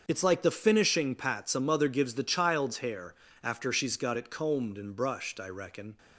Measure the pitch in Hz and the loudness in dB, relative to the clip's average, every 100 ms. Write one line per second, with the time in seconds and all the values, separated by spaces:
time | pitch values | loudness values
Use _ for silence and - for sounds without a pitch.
0 | - 165 185 175 170 - 214 214 202 170 | -4 0 4 4 4 4 4 6 4 2
1 | 139 123 135 107 - 135 139 156 147 131 | 0 -2 -4 -4 -2 -2 2 2 4 2
2 | 131 120 131 - 175 160 135 113 123 101 | 0 0 -2 2 2 2 0 -2 -6 -6
3 | 87 - - - 117 117 131 113 131 - | -10 -16 -20 -8 -6 -4 -2 0 -2 -2
4 | 127 117 - - 156 147 113 101 104 101 | -2 -2 -6 -4 -2 0 -2 -6 -10 -4
5 | 131 104 - - 95 95 92 - 104 104 | -2 -2 -8 -10 -10 -10 -10 -12 -14 -16
6 | - | -20